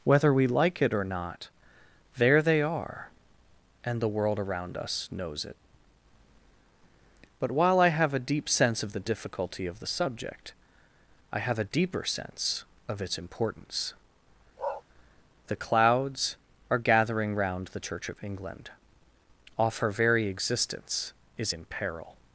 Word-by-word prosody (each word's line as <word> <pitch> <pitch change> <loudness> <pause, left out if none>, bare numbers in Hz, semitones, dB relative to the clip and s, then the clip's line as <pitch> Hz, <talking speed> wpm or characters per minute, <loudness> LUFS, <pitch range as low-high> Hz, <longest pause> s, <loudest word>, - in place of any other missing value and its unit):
Whether 145 +1 +6
we 135 -1 +5
like 165 +8 +2
it 130 -6 +4
or 100 -2 +1
not, 90 -3 -7 0.7
there 130 +6 +7
they 160 -1 +4
are, 155 +1 -4 0.7
and 120 -1 -3
the 115 - +2
world 105 -1 0
around 90 -3 -5
us - - -3
knows 80 -5 -6
it. - - -14 1.8
But 130 - -2
while 180 +7 +5
I 180 0 +8
have 160 -3 +2
a 135 - +1
deep 145 +4 -3
sense 115 -2 +5
of 105 -2 -7
the 105 - -4
difficulty 95 -3 -5
of 90 +5 -9
the - - -11
subject, 135 -10 -4 0.8
I 105 - -1
have 115 +2 -1
a - - +2
deeper 165 - -1
sense - - -1 0.2
of 105 -1 -6
its 95 - -2
importance. 95 +6 -4 1.6
The - - -2
clouds 125 +4 +3 0.3
are 125 - +4
gathering 110 -2 +3
round 95 -2 -2
the - - -7
Church - - -7
of - - -11
England; 100 -2 -10 0.9
off 115 0 +1
her 115 - +1
very 115 +1 +4
existence 100 +5 -1 0.2
is - - +1
in - - -4
peril. - - -6
115 Hz, 140 wpm, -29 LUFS, 100-135 Hz, 1.8 s, I